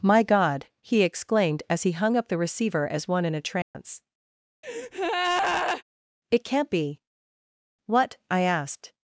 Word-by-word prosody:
"My 210 +3 +6
God!" 185 -10 +3 0.2
he 220 -5 +3
exclaimed 175 -2 +1
as 170 +1 0
he 190 - +2
hung 215 +8 +1
up 235 -1 -1
the 180 - -1
receiver 170 -2 -1
as 150 0 -5
one 180 -1 +1
in 165 -2 -1
a 155 - -4
trance. 180 +4 -7 2.3
"It 235 0 +3
can't 280 +5 -1
be!" 150 -6 -2 0.9
"What?" 245 +4 +2
I 185 0 +1
asked. 175 -6 -1
180 Hz, 140 wpm, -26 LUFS, 165-220 Hz, 2.3 s, My